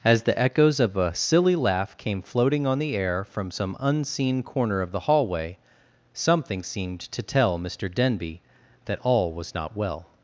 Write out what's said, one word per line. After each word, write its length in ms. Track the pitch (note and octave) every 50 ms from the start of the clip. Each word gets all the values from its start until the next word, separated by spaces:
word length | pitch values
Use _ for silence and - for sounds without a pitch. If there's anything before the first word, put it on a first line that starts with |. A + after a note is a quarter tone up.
| -
As 200 | A#2+ A#2 A2+ -
the 160 | - - -
echoes 400 | B2 C3 - D3+ D3+ D#3 C#3+ C3+
of 180 | B2+ G2+ F#2+
a 160 | G2 F2+ F2 E2
silly 420 | - - - D#3 E3+ F3+ F#3 F3+
laugh 400 | E3+ C3 G#2 F#2 F2+ G2 - -
came 280 | - - G#2+ G2+ F#2+ -
floating 420 | - - A#2+ B2 C3+ D3 D3 C#3+
on 140 | C3+ C3 C#3
the 180 | D#3 D3+ B2
air 260 | G2 F#2+ F#2 F2 F#2
from 280 | G2 - - G#2+ F#2+ F#2+
some 260 | - - G2+ F#2 F#2+ -
unseen 640 | C3 C#3 D3 D3+ C#3+ - - - C3+ C3 B2+ C3
corner 380 | B2 - - C#3 A#2+ A2 G2+ F#2+
of 120 | F#2 F2+
the 80 | F#2 F#2+
hallway, 580 | - - D3+ D3+ B2+ G2 F2 D#2+ D#2+ E2+ F#2+ _ _ _ _ _ _ _ _ _ _ _ _
something 500 | - - D#3+ E3+ E3+ C#3+ - G2+ F#2+ F2+
seemed 360 | - - G2+ F#2 F2+ F2+ F2
to 220 | - - - -
tell 360 | G#2+ - - C3+ B2 G2 F2 F2
Mister 320 | F2 F2 - - G2+ F#2
Denby 500 | F2+ A#2+ B2 C3 A#2 F2 F2 E2 E2 F2+ _ _ _ _ _ _ _ _ _
that 140 | - G2+ -
all 320 | - B2 B2+ A2 F#2 E2+ E2
was 200 | E2+ E2+ - -
not 220 | E2+ D#2+ D#2+ -
well. 340 | G#2 G#2 F#2 D#2 D#2+ F2 _ _ _